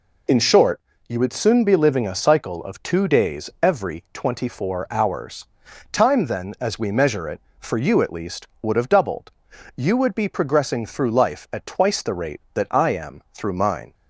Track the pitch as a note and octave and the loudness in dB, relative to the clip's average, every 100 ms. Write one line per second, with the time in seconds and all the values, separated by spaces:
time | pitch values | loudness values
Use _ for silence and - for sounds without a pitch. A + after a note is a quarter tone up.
0 | _ _ - B2+ - G3+ G#2+ - _ _ | _ _ 2 2 6 6 6 0 _ _
1 | _ A#2 B2+ - G#3 A#3+ G3+ F#3 D3+ C3 | _ -2 -2 2 4 4 4 4 4 2
2 | G#2 F2+ - D#3 - E2+ F2 - - F#3 | -2 0 2 2 0 -10 -10 -14 -4 -2
3 | G3 C#3 F#2 C#2+ - _ F3+ C#3+ F#2+ D#2+ | 2 2 2 -4 -12 _ 0 0 -6 -8
4 | _ - B2+ A#2+ A#2+ - F#2+ F2+ E2+ A2+ | _ -6 -6 -4 -6 -4 -6 -4 -4 0
5 | G#2+ D2 A1+ - - _ - - - - | 0 -2 -10 -16 -20 _ -20 -20 -10 2
6 | A#3 C#4 C3+ F#2+ F#2 - A#2 - G#2+ G#2+ | 4 4 0 -4 -6 -6 -6 -4 -2 2
7 | C#3 G#2 D#2 E2 _ _ - A#2 C#3+ A3 | 0 0 -8 -10 _ _ -6 -2 0 0
8 | G#2+ E2+ E2+ - - _ G#2+ A2 B2+ G3 | 0 -4 -10 -12 -16 _ -2 -2 2 2
9 | C#3 E2 - _ _ - - - C3+ B3 | 2 -8 -14 _ _ -20 -18 -4 -2 0
10 | C4 G#3 G3+ - D3 D3+ C3+ B2 G#2+ - | 0 -2 -4 -4 0 0 0 -6 -6 -2
11 | B2 A#2 G#2+ D2+ - A2 - - G3 - | 0 2 0 -2 -12 -12 -8 0 0 0
12 | - F2+ E2 - _ - G2+ C3+ D#3 F#2 | -6 -6 -6 -10 _ -6 0 0 0 -2
13 | D2 C#2+ _ - G#2 F2+ G2+ D#2 A1+ _ | -8 -16 _ -8 -6 0 -2 -2 -10 _